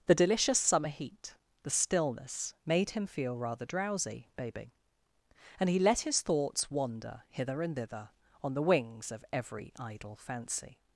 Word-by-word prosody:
The 175 - +10
delicious 220 +8 +5
summer 155 -1 +4
heat, 155 +7 -11 0.3
the - - -7
stillness, 140 -8 +1
made 175 +5 +2
him 215 -3 -3
feel 130 -8 -4
rather 120 0 -5
drowsy; 185 - -3
baby 120 -4 -9 0.9
and 190 -1 +3
he 180 - +3
let 210 +5 +6
his 305 -3 +3
thoughts 145 -5 0
wander 120 -3 -5
hither 135 +3 -4
and 165 -2 -3
thither 110 -3 -8 0.3
on 140 -1 -4
the 145 - 0
wings 115 -11 +2
of 110 -1 -11
every 110 -4 -6
idle 105 -3 -11
fancy. 120 +2 -6
140 Hz, 155 wpm, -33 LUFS, 120-180 Hz, 0.9 s, The